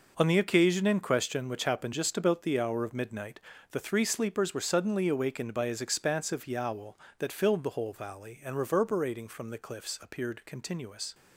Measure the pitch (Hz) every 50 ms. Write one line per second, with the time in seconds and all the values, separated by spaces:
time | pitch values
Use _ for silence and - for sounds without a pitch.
0 | _ _ - - 160 160 170 196 196 - - 170 170 180 180 190 190 208 208 190
1 | - - 131 120 - - - 139 127 127 123 - - 139 123 - - 117 117 147
2 | 165 - - 202 175 175 175 170 - 165 143 123 117 117 113 117 120 113 120 123
3 | 123 113 107 104 104 107 113 - - - - - - _ - 131 - - 202 214
4 | 226 - - - 226 202 - 214 196 175 - - - - - 175 180 214 208 196
5 | 190 175 151 131 131 135 131 - 120 117 110 123 120 120 117 113 127 - - -
6 | - 156 151 160 - - 165 135 - 131 123 120 123 120 110 104 101 107 - _
7 | - - - _ 147 135 - - 185 208 214 180 135 135 - - 113 110 104 -
8 | 107 101 98 98 101 110 120 - 143 131 131 139 135 - 165 185 226 214 220 180
9 | 151 131 117 117 113 110 - - 117 113 117 113 - - 120 107 - - - -
10 | - - - - 123 120 117 - _ - - 127 - - 180 165 131 101 98 -
11 | - - - _ _ _ _